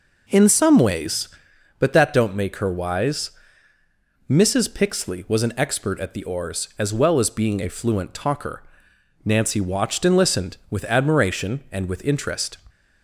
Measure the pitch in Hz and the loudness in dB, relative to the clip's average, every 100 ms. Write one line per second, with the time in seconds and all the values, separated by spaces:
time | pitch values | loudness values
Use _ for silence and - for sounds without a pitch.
0 | _ _ _ 196 208 - 320 277 117 82 | _ _ _ 6 6 6 6 6 6 2
1 | 76 - - - _ _ _ _ 131 165 | -4 -8 -8 -16 _ _ _ _ 2 4
2 | 147 131 113 98 98 - 98 90 87 90 | 4 2 0 0 -4 -2 -4 -2 -4 -2
3 | 131 156 - _ _ _ _ _ _ _ | -2 -4 -10 _ _ _ _ _ _ _
4 | _ _ - 139 220 262 - - 202 - | _ _ 0 2 4 2 -2 -2 -4 -4
5 | - 92 95 110 117 117 135 - 104 92 | -8 -10 -2 -2 0 -2 -4 -4 -6 -6
6 | - 104 90 90 85 78 - - 104 110 | -6 -8 -6 -6 -6 -8 -10 -6 -4 0
7 | 156 156 107 - 110 101 95 - 117 104 | 2 2 0 0 -2 -2 -6 -4 -2 -2
8 | 87 - 143 147 - - - _ _ _ | -4 -6 -6 -4 -8 -14 -20 _ _ _
9 | _ _ 107 110 110 107 90 95 107 - | _ _ 0 0 0 -2 -2 -2 -4 0
10 | 180 180 185 - 95 - _ 101 - 120 | 2 4 2 0 -6 -12 _ -8 0 0
11 | 139 156 95 - 95 135 - 98 92 90 | 2 2 2 -2 -6 -6 -8 -6 -6 -4
12 | 143 143 - 85 - - - _ _ _ | -2 -2 -4 -6 -8 -10 -20 _ _ _